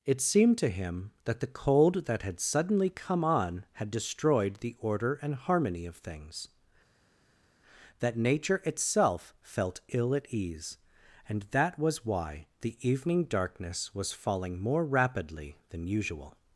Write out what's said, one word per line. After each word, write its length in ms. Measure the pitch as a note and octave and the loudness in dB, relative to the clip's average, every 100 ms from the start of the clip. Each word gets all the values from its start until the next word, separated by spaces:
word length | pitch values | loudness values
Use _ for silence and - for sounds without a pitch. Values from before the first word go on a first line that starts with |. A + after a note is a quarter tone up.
It 140 | - C3 | 0 0
seemed 380 | - G3+ A#3 A#3 | 4 6 6 6
to 120 | C#3 | 2
him 420 | F#2+ F2+ F2+ G2 _ | 0 -4 -6 -10 _
that 160 | - A2+ | -6 -4
the 60 | - | -6
cold 580 | - C#3+ C#3 E3 F#3 | -2 4 6 6 4
that 180 | D#3 A2 | -4 -4
had 160 | G2 F2+ | -4 -4
suddenly 500 | - D3 F3+ G3+ F#3+ | -2 0 2 2 0
come 340 | - - F3+ | -4 -2 0
on 420 | D#3+ D3+ F2+ F2 - | 2 2 0 -6 -12
had 180 | - G#2+ | -10 -6
destroyed 680 | A2 - - D3+ C3 G2 G2 | -4 -6 0 2 4 2 -2
the 160 | A#2 - | -10 -6
order 400 | A2 G#2 A#2+ C#3+ | -4 0 -2 -2
and 140 | D3 | -6
harmony 500 | C3+ - F3+ A#2+ F2 | -6 0 0 0 -4
of 120 | F2 - | -8 -12
things, 500 | - D#2 D2+ - - _ _ _ _ _ _ _ _ _ _ _ _ - - _ | -14 -12 -14 -14 -16 _ _ _ _ _ _ _ _ _ _ _ _ -20 -20 _
that 180 | A#2+ A#2 | -2 2
nature 440 | A#2 D3 - F#3+ D#3+ | 2 2 2 0 0
itself 680 | D3+ - G#3+ D#3 F2+ - _ | -2 0 4 4 2 -8 _
felt 400 | - - F#2 - - | -8 -2 -2 -4 -4
ill 260 | B2 A#2+ C#3 | -2 0 -2
at 160 | - | -2
ease, 440 | A2 F2+ D#2 - - _ _ - - - | -4 -4 -6 -12 -14 _ _ -20 -20 -6
and 180 | G#2 G2+ | -6 -2
that 260 | C3+ E3+ E3+ | 0 0 2
was 260 | D#3 D3+ | -2 -2
why 440 | A2+ F#2+ D#2 D2+ - _ | -2 -2 -2 -10 -16 _
the 160 | A#2 - | -8 -2
evening 440 | B2 C3 E3 F3 E3+ | 0 0 2 0 2
darkness 680 | G2+ F2+ - F2 F2+ - | 0 0 -4 -8 -8 -8
was 180 | G2+ F#2+ | -6 -6
falling 480 | - - G2 F#2 F2+ | -4 -2 -2 -2 -4
more 240 | G#2+ D3+ | -2 0
rapidly 720 | D#3+ C3+ B2+ A#2+ D#2 D#2 D2 - _ | 2 2 2 0 -6 -10 -12 -16 _
than 160 | E2+ E2+ | -8 -2
usual. 500 | G#2+ G2 D#2 D2+ _ _ | -2 -2 -8 -12 _ _